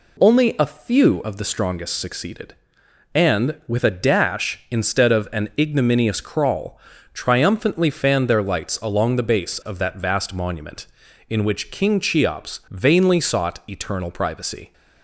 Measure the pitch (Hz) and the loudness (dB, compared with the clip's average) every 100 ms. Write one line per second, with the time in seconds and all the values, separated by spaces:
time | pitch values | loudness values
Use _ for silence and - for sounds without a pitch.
0 | _ - 202 240 240 - - - - 254 | _ 4 6 6 4 2 -2 -2 0 4
1 | 226 90 - 98 101 - 95 87 85 - | 6 4 -4 -6 -6 -2 -2 -2 -6 -8
2 | 90 - 87 - - - _ _ _ _ | -8 -10 -12 -12 -16 -18 _ _ _ _
3 | _ 156 170 104 127 147 - 120 113 90 | _ 2 2 2 0 -4 -4 0 0 2
4 | 131 190 110 101 - - _ 117 104 - | 0 2 0 -2 -6 -8 _ -4 0 2
5 | 120 113 101 110 104 - 151 143 123 120 | 4 4 0 -4 -4 -2 0 2 2 4
6 | 117 - - - 139 87 - - - - | 2 -2 -6 -2 0 -2 -6 -16 -20 -20
7 | _ - - 123 160 214 214 - 165 - | _ -6 0 4 4 2 -2 0 -2 2
8 | 135 139 123 110 98 87 76 - 110 101 | 0 2 2 0 0 -4 -4 -6 -2 2
9 | 117 127 113 110 85 - - 92 90 95 | 2 0 0 0 0 -10 -10 -6 -6 -4
10 | 90 98 - 92 90 85 76 - - _ | -2 -2 -4 -6 -4 -6 -10 -16 -20 _
11 | - _ _ 113 104 101 - - 202 208 | -20 _ _ -2 0 -2 -8 -2 0 0
12 | - 160 101 76 - - _ 95 127 175 | 0 0 0 -2 -12 -16 _ 0 2 4
13 | 185 180 - 104 85 - - 98 - 98 | 4 2 0 -2 -2 -6 -16 -14 -6 -6
14 | 87 - 87 80 - - - _ _ _ | -6 -4 -6 -4 -10 -12 -16 _ _ _